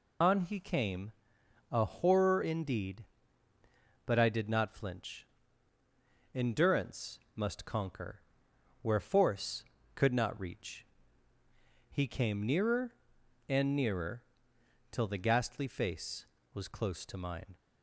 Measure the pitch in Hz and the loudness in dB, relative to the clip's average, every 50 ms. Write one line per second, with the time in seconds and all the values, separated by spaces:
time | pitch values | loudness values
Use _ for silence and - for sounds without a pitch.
0 | _ _ _ _ 165 185 202 196 180 170 208 190 - - - 147 113 98 92 92 | _ _ _ _ 4 4 4 4 0 -2 -6 -8 -4 -2 0 0 2 0 0 -4
1 | 98 107 - _ _ _ _ _ _ _ _ _ _ _ - 117 110 - - - | -6 -8 -12 _ _ _ _ _ _ _ _ _ _ _ 0 2 2 0 0 0
2 | - 180 185 190 190 190 185 190 180 160 160 165 156 139 127 107 98 95 95 107 | 4 6 6 6 6 4 4 2 2 0 -2 -2 0 0 0 0 0 -4 -6 -10
3 | 110 _ _ _ _ _ _ _ _ _ _ _ _ _ _ _ _ _ _ _ | -16 _ _ _ _ _ _ _ _ _ _ _ _ _ _ _ _ _ _ _
4 | _ - 117 117 117 117 107 113 107 104 110 110 110 104 - - - 98 87 92 | _ 0 4 4 4 4 4 0 -2 0 2 0 0 0 -4 -8 -8 -8 -8 -8
5 | - - - - - _ _ _ _ _ _ _ _ _ _ _ _ _ _ _ | -12 -14 -16 -16 -18 _ _ _ _ _ _ _ _ _ _ _ _ _ _ _
6 | _ _ _ _ _ _ - 131 123 120 110 143 165 190 175 117 90 - - - | _ _ _ _ _ _ -4 -2 -2 -2 2 2 2 4 4 2 0 -4 -10 -12
7 | - - - - _ _ _ 107 107 98 - - - - - 110 98 92 - - | -12 -14 -14 -16 _ _ _ -4 -4 -4 -4 -8 -10 -4 -4 -4 -4 -4 -8 -10
8 | 87 92 - - _ _ _ _ _ _ _ _ _ _ _ _ - 113 107 101 | -12 -12 -12 -16 _ _ _ _ _ _ _ _ _ _ _ _ 0 0 0 0
9 | - - - 196 190 131 98 - - - - - - - _ _ _ _ _ - | 0 2 4 4 4 4 2 -2 -8 -10 -10 -12 -14 -18 _ _ _ _ _ 2
10 | 135 135 123 123 117 98 - - 95 87 95 - - - - - - _ _ _ | 2 2 4 2 0 0 -2 -6 -8 -8 -8 -10 -14 -14 -14 -14 -18 _ _ _
11 | _ _ _ _ _ _ _ _ _ _ _ _ _ _ _ _ _ _ - - | _ _ _ _ _ _ _ _ _ _ _ _ _ _ _ _ _ _ -2 -2
12 | 143 123 - - 123 107 104 101 104 113 139 180 208 226 233 247 254 240 _ _ | -2 -2 0 0 0 0 2 0 0 2 2 2 2 2 0 0 -2 -6 _ _
13 | _ _ _ _ _ _ _ _ _ - 135 135 139 139 139 143 131 110 98 90 | _ _ _ _ _ _ _ _ _ 0 0 2 2 2 2 2 2 2 0 0
14 | 82 87 110 120 _ _ _ _ _ _ _ _ _ _ _ _ _ _ - - | -2 -4 -6 -8 _ _ _ _ _ _ _ _ _ _ _ _ _ _ -2 -2
15 | 117 95 101 92 95 110 113 123 123 - - - 143 131 - - 120 92 85 - | -2 -2 -2 -2 2 2 2 2 2 -2 -6 -8 -8 -8 -4 -2 -2 -2 -2 -6
16 | - - - - - _ _ _ _ _ _ 104 95 - - - 120 98 87 - | -10 -12 -12 -12 -14 _ _ _ _ _ _ -10 -8 -8 -6 -4 -4 -4 -4 -6
17 | - - - 95 90 87 85 82 - - 90 _ _ _ _ _ | -10 -12 -10 -8 -6 -6 -6 -8 -10 -14 -20 _ _ _ _ _